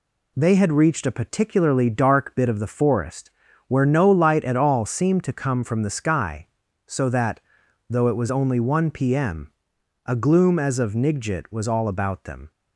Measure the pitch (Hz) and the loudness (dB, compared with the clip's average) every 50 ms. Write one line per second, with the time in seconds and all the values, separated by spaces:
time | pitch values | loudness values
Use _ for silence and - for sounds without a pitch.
0 | _ _ _ _ _ _ _ 131 147 175 202 190 202 170 151 147 156 165 151 - | _ _ _ _ _ _ _ 0 2 4 4 4 4 4 4 4 4 4 2 0
1 | - 139 - - 113 _ - - 220 214 - 202 170 151 135 127 123 120 110 110 | -4 -4 -4 -4 -8 _ -2 -4 -4 0 0 0 2 2 2 2 2 0 2 2
2 | 135 131 139 139 - - _ - 127 120 113 104 107 101 - - 147 147 131 101 | 2 4 4 2 0 -2 _ 0 0 0 0 -2 -4 -8 -2 0 2 2 2 0
3 | 76 - - - - _ _ _ _ _ _ _ _ _ 123 135 135 143 147 160 | -2 -6 -12 -18 -20 _ _ _ _ _ _ _ _ _ 0 2 2 4 4 4
4 | 185 202 196 175 165 156 156 156 - 127 123 123 143 147 139 120 107 - - - | 4 4 4 4 4 2 2 0 0 -2 0 0 2 2 2 0 -2 -4 -4 -2
5 | 180 185 190 185 - - 123 - - 139 127 123 120 - 120 110 107 101 - - | -2 0 0 -2 -2 -6 -8 -6 -4 -4 -2 -4 -4 -4 -4 -4 -4 -4 -6 -4
6 | _ 160 160 147 107 80 73 73 80 _ _ _ _ _ _ _ _ _ - - | _ -2 -2 -2 -2 -4 -8 -12 -16 _ _ _ _ _ _ _ _ _ -4 -2
7 | 135 127 120 123 117 110 - _ _ _ _ _ _ _ _ _ _ _ 113 123 | -2 0 0 0 -2 -2 -4 _ _ _ _ _ _ _ _ _ _ _ -2 0
8 | 120 120 107 110 120 113 127 135 139 131 127 120 117 123 147 160 165 156 - - | 0 0 0 -2 -2 -2 -2 -2 0 0 0 0 0 0 0 0 -2 -2 -2 -2
9 | 143 123 123 143 143 107 82 78 71 - _ _ _ _ _ _ _ _ _ _ | -2 0 0 0 -2 -4 -6 -8 -12 -16 _ _ _ _ _ _ _ _ _ _
10 | _ - 127 120 104 139 160 175 185 180 175 165 143 139 127 127 123 104 101 117 | _ -6 -6 -2 2 2 4 4 4 4 2 0 0 -2 -2 -2 -2 -2 -2 0
11 | 127 156 156 135 113 104 95 82 71 - 104 113 101 120 113 113 113 107 95 98 | 0 0 -2 -2 -4 -4 -6 -6 -6 -8 -8 -6 -4 -2 -2 -2 -2 -2 -2 -2
12 | 98 98 95 - _ - 71 65 69 71 _ _ _ _ _ | -4 -4 -4 -6 _ -14 -14 -14 -16 -20 _ _ _ _ _